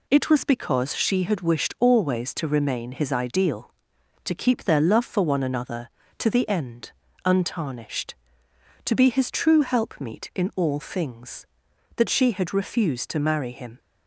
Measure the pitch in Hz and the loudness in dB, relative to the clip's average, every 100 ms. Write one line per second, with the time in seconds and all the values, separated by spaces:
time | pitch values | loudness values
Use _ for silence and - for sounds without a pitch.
0 | _ 294 - 311 - 262 - 127 131 - | _ 2 4 2 2 -2 2 0 0 -2
1 | - 190 185 208 170 160 - - 247 247 | -2 0 0 0 0 0 -2 2 4 4
2 | 147 117 123 - 151 147 143 123 120 131 | 2 -2 -4 -6 0 0 0 -2 -6 -4
3 | 139 127 123 185 190 107 - _ _ _ | -2 -2 -2 0 0 -2 -10 _ _ _
4 | _ _ - 175 - 240 - 151 160 214 | _ _ -8 0 0 0 2 2 4 2
5 | 240 - 165 139 131 127 123 117 120 _ | 2 -2 0 0 0 -2 -4 -8 -8 _
6 | _ _ 226 240 - 190 127 117 - _ | _ _ 0 0 0 -2 -4 -10 -18 _
7 | _ _ 185 185 180 180 143 123 110 - | _ _ 0 0 0 -4 -8 -8 -10 -10
8 | - - _ _ _ _ _ _ - 202 | -10 -16 _ _ _ _ _ _ -2 4
9 | 254 269 254 - 311 311 277 247 220 - | 4 4 -2 0 4 4 4 0 -2 -6
10 | 120 110 - - 185 - 165 143 - 185 | -8 -8 -10 -4 -2 0 -2 -2 -4 -4
11 | 143 117 123 - - _ _ _ _ - | -4 -6 -16 -18 -20 _ _ _ _ -2
12 | 233 - 254 196 175 196 196 - 202 120 | 0 2 0 0 -2 -2 -2 0 0 -2
13 | - 156 151 156 127 120 120 120 _ _ | -4 -2 0 0 -4 -8 -14 -14 _ _